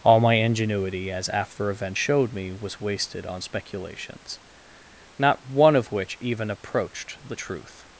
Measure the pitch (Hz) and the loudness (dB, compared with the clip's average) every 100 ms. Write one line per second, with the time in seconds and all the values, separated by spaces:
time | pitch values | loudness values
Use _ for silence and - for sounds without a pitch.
0 | 113 113 117 113 113 110 110 101 95 95 | 8 8 8 6 4 2 0 0 -2 -4
1 | 95 92 92 101 95 - 104 101 95 98 | -6 -6 -4 -4 -4 -4 -4 -4 -6 -4
2 | - 143 120 110 95 95 101 - 104 98 | 0 2 0 -4 -8 -8 -10 -6 -6 -4
3 | - 92 87 90 - 104 - 98 90 - | -6 -8 -10 -10 -8 -10 -8 -10 -10 -12
4 | - - - - - - - - - - | -14 -16 -16 -18 -18 -20 -20 -20 -20 -20
5 | - - 139 - 131 135 156 143 113 104 | -20 2 2 2 -2 6 6 6 2 -4
6 | 92 - 123 110 107 101 - 123 92 - | -4 -6 -6 -4 -4 -8 -4 -4 -4 -8
7 | - - - 117 - 87 - - - | -14 -16 -12 -12 -8 -10 -10 -20 -20